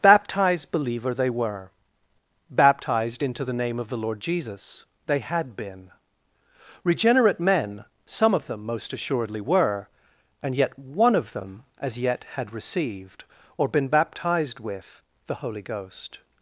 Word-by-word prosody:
Baptized 195 -5 +6
believer 125 -5 -2
they 130 +1 +1
were; 105 -6 -3 0.8
baptized 115 -3 +3
into 135 -1 -2
the 130 -1 -3
name 120 0 -2
of 120 - -6
the 125 - -4
Lord 110 -1 -4
Jesus 150 - -5 0.2
they 145 - +3
had 155 - -4
been; 95 -2 -10 0.9
regenerate 220 +3 +5
men 155 - +1 0.2
some 220 -2 +4
of - - 0
them 105 -1 -8
most 115 -1 -5
assuredly 115 -5 -3
were, 105 - +2 0.5
and 135 -3 -3
yet 135 -1 +1
one 195 - +3
of 115 - -1
them 95 +5 -10 0.2
as 130 -4 -4
yet 125 0 -1
had 120 -5 -6
received, 110 - -3 0.3
or - - +2
been 140 -2 +1
baptized 155 -2 +1
with, 100 -4 -10 0.2
the - - -4
Holy 105 -1 -7
Ghost. 95 -1 -9
125 Hz, 145 wpm, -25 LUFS, 110-165 Hz, 0.9 s, Baptized